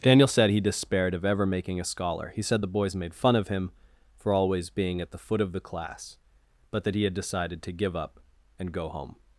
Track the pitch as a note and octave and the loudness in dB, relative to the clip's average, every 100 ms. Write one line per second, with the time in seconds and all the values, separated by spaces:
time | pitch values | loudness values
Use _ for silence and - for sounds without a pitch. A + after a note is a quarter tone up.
0 | C3 C3 C3+ - A2 G#2 G2+ - - G2 | 8 8 8 6 4 4 2 -2 -2 0
1 | F#2 F2+ F#2+ G2+ G2 F#2 F2+ F2+ F2 - | 0 0 0 2 0 0 -4 -6 -6 -4
2 | F2+ E2 - - G#2 A2+ G2+ G2+ G2+ F#2 | -4 -4 -6 -6 0 0 0 0 0 -2
3 | E2+ - B2+ A#2 F#2+ G2 F#2 - - _ | -6 0 4 4 2 -2 -4 -8 -20 _
4 | _ _ G#2+ G2 F#2+ F#2 F2 - F#2+ F2+ | _ _ 0 2 4 0 -2 -4 -2 -2
5 | F2 F#2+ - G#2+ G2 F2+ - F2 E2 - | -6 -12 -4 -2 -2 -4 -8 -10 -10 -12
6 | - - _ _ _ _ _ G#2+ G#2 G2+ | -18 -20 _ _ _ _ _ -4 -2 0
7 | G2+ F#2 - F#2+ F2 E2+ - F2 G2 E2+ | 0 -2 -4 -4 -6 -8 -10 -4 -4 -4
8 | D2 - - _ _ - F#2 F2 E2 D#2+ | -8 -12 -20 _ _ -10 -8 -6 -6 -8
9 | - - _ | -12 -16 _